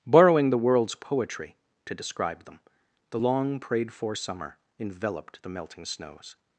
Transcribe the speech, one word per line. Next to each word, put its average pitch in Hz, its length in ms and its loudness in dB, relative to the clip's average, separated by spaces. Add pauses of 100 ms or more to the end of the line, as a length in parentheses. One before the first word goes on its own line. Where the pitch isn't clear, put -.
Borrowing 151 420 8
the 127 80 2
world's 120 380 2
poetry 95 640 -6 (280)
to - 80 -10
describe 85 520 -6
them, 82 140 -20 (520)
the 117 80 -6
long 135 420 0
prayed 117 320 -2
for 107 240 -6
Summer 92 460 -10 (200)
enveloped 95 640 -8
the 92 60 -12
melting 87 360 -12
snows. - 500 -14 (240)